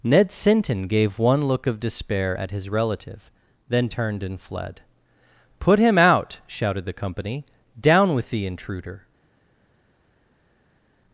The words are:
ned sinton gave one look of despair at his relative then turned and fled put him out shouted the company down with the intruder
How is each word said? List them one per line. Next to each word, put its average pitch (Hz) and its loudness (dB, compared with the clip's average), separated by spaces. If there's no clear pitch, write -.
ned 170 4
sinton 143 0
gave 107 2
one 131 2
look 135 0
of 113 -2
despair 98 -4
at 95 -8
his 101 -8
relative 107 -4
then 123 0
turned 107 -4
and 95 -8
fled 92 -12
put 196 4
him 220 4
out 165 4
shouted 98 -4
the 90 -6
company 101 -8
down 170 4
with 117 -4
the 104 -4
intruder 92 -10